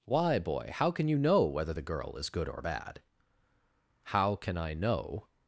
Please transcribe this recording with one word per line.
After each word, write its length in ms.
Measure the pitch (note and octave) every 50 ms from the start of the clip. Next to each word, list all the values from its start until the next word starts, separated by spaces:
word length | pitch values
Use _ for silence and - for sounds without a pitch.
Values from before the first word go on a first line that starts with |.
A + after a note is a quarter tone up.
| _
"Why, 340 | - A#2+ D#3 F3 E3+ C#3+ G2+
boy, 320 | E2+ E2+ D2 B1+ A1+ - -
how 160 | - - E3+
can 180 | E3+ - D#3
you 100 | D#3 D3+
know 260 | C#3+ C#3 D3+ G3 G3 G#2
whether 300 | D2+ C#2 D2 D#2+ D#2+
the 100 | D#2+ E2
girl 340 | D2 - E2 C#2+ - - -
is 140 | - - -
good 180 | - E2+ D#2+
or 140 | - - -
bad?" 420 | - E2+ D2+ - - - - - _ _ _ _ _ _ _ _ _ _ _ _ _ _ _ _ _ _ _ _ _
"How 280 | - - G2+ G2 G2+ G#2
can 240 | - - - F2+ F2
I 160 | E2 D#2+ D#2
know?" 540 | D#2 F#2+ A#2 A2+ C#2 - - - G#2+ - _ _ _ _